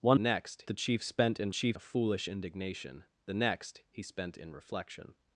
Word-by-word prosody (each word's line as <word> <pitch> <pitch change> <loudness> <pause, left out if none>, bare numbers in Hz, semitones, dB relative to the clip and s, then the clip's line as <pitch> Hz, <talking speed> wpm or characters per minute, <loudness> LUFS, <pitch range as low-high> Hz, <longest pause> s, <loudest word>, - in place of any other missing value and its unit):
One 130 +4 +9
next 110 -4 +1
the - - -2
chief 115 -3 +1
spent 115 -3 +3
in 100 -2 0
chief 115 +5 +1
a - - -12
foolish 105 -7 +1
indignation; 95 -1 -6 0.2
the 95 - -5
next 110 -3 +1
he - - -10
spent 90 -3 -7
in 80 -1 -13
reflection. - - -9
105 Hz, 180 wpm, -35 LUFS, 95-120 Hz, 0.2 s, One